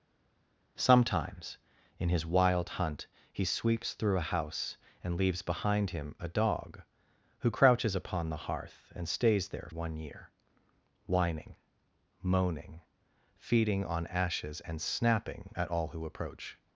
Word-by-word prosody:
Sometimes 125 Hz, -1 st, +4 dB, 0.4 s
in 85 Hz, -, 0 dB
his 80 Hz, -2 st, +1 dB
wild 90 Hz, 0 st, +4 dB
hunt 80 Hz, -6 st, -3 dB, 0.3 s
he 95 Hz, -, -1 dB
sweeps 115 Hz, +5 st, +1 dB
through 100 Hz, -4 st, +1 dB
a -, -, 0 dB
house 80 Hz, -, -2 dB, 0.3 s
and 85 Hz, -1 st, -2 dB
leaves 95 Hz, -2 st, +1 dB
behind 100 Hz, +3 st, 0 dB
him 75 Hz, -4 st, -6 dB
a 85 Hz, -, -5 dB
dog, 110 Hz, +5 st, -1 dB, 0.6 s
who 120 Hz, -, +2 dB
crouches 120 Hz, -3 st, +6 dB
upon 90 Hz, -3 st, -2 dB
the 80 Hz, -, -3 dB
hearth -, -, -7 dB
and 85 Hz, -2 st, -6 dB
stays 100 Hz, -2 st, +3 dB
there 85 Hz, -, -8 dB
one 80 Hz, -1 st, -5 dB
year, 80 Hz, -2 st, -11 dB, 0.8 s
whining, 85 Hz, -3 st, 0 dB, 0.7 s
moaning, 90 Hz, -3 st, 0 dB, 0.6 s
feeding 105 Hz, -4 st, +2 dB
on 85 Hz, -1 st, -2 dB
ashes, 90 Hz, -4 st, -2 dB
and 80 Hz, -1 st, -7 dB
snapping 105 Hz, +1 st, 0 dB
at 85 Hz, -1 st, -2 dB
all 85 Hz, -1 st, 0 dB
who 80 Hz, 0 st, -7 dB
approach. 80 Hz, -, -8 dB
90 Hz, 135 wpm, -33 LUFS, 85-100 Hz, 0.8 s, crouches